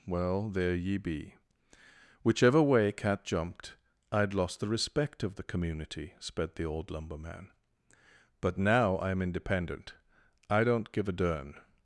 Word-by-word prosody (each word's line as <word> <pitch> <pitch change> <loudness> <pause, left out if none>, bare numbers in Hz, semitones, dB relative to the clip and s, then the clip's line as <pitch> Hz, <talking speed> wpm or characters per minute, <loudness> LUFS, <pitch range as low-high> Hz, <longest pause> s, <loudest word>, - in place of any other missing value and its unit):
"Well, 90 +3 -1
there 90 -2 0
ye 95 +3 -1
be. 85 -6 -7 0.9
Whichever 125 +6 +7
way 120 -9 +6
cat 100 -1 -1
jumped, 85 -2 -5 0.4
I'd 105 -2 +2
lost 90 -2 -1
the - - -3
respect 145 +7 -1
of 100 -3 -3
the - - -11
community," 80 -3 -6
sped - - -5
the 85 - -4
old 80 0 -6
lumberman. 80 +1 -11 0.9
"But - - -1
now 105 0 +5
I 95 +1 -2
am 95 0 -1
independent, 90 -1 -3 0.5
I 105 +2 +5
don't 115 -2 +1
give 105 -2 -2
a 95 - -1
dern!" 80 -6 -2
95 Hz, 145 wpm, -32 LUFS, 85-105 Hz, 0.9 s, Whichever